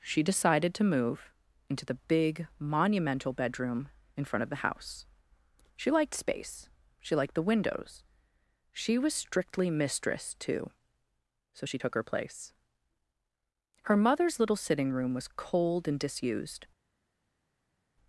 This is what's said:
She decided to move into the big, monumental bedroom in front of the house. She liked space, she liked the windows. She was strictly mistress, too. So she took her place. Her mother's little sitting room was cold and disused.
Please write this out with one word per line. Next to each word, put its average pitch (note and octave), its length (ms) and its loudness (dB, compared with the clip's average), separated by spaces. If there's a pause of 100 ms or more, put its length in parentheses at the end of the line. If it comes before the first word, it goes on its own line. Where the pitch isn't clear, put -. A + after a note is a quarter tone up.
She - 200 0
decided E3+ 500 4
to - 100 0
move C3+ 480 2 (380)
into - 160 -6
the - 80 -4
big, D#3+ 540 0 (100)
monumental D3+ 760 2
bedroom B2 580 -4 (280)
in C#3+ 80 -4
front - 180 -2
of - 60 -4
the C#3+ 80 -6
house. - 480 -6 (720)
She - 160 0
liked D#4 240 2
space, - 540 -6 (300)
she - 160 -2
liked C#3+ 200 0
the D#3+ 60 2
windows. - 600 0 (680)
She - 260 0
was D4 160 2
strictly - 560 -2
mistress, - 680 -2
too. - 360 -4 (800)
So - 120 -10
she C#3 160 -6
took B2 180 -4
her A2+ 100 0
place. - 480 -6 (1300)
Her G#3+ 120 6
mother's D4 420 4
little A3 180 2
sitting C#3 360 0
room B2+ 220 0
was B2 140 -6
cold E3+ 600 0
and D3 100 0
disused. B2+ 680 -4 (1400)